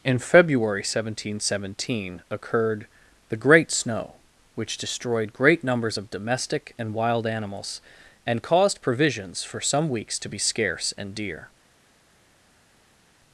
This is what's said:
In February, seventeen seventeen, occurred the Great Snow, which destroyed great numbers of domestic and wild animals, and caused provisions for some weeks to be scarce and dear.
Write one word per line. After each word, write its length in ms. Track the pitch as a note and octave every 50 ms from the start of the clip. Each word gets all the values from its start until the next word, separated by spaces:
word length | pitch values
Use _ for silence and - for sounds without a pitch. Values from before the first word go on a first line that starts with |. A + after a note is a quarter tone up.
| _
In 140 | C3+ B2+
February, 640 | A#2+ - - - F3 F3 D#3+ C#3+ B2 A2 G#2+ G2+ G2
seventeen 580 | G#2 - - A#2 G#2+ A2 G#2+ - - G#2+ G#2 G#2+
seventeen, 800 | - - A2 G2+ G2+ F#2+ G2+ - - - B2+ G#2+ G2 F2+ F2 E2 - _
occurred 560 | A2 G#2 - - - A#2 A2+ A2 A2 G#2 - _ _ _ - _ _ _ _ _
the 60 | A#2
Great 360 | A2 A2 C3 D#3 E3 - -
Snow, 440 | - - - B2 A2+ G2 - - - - _ _ _ _ _ _ _
which 240 | - A2 - - -
destroyed 520 | - - - - - B2 A#2 A2+ A2 G#2
great 320 | - - B2+ D3 E3+ - -
numbers 360 | B2+ B2 A#2+ A2+ A2+ -
of 120 | A2 G2 -
domestic 640 | - G2 G2+ A2+ B2+ C3 - - D#3+ D3 _ - -
and 160 | - A#2 A2 G#2
wild 340 | A2 A#2 A#2 A#2 A#2 A2
animals, 540 | A2+ A2 A2 G#2+ G2 G2+ G2 G2+ - - - _ - - - - - - _ _
and 160 | A#2 A#2+ A2+
caused 380 | - - E3 F3+ G3 G3+ - -
provisions 640 | - C#3 A#2+ A#2 D#3 D3+ A2+ G#2+ F#2+ F#2 D#2 - -
for 160 | - - A2
some 300 | - - - C#3+ E3 D#3
weeks 280 | B2 G#2+ - - - -
to 100 | - G2+
be 80 | -
scarce 560 | G2 - - - - A2 F#2 D#2+ - - - -
and 160 | - G2+ G2 F#2+
dear. 360 | G#2 G#2+ G2 D#2+ - - - _ _ _ _ _ _ _ _ _ _ _ _ _ _ _ _ _ _ _ _ _ _ _ _ _ _ _ _ _ _ _ _ _ _ _ _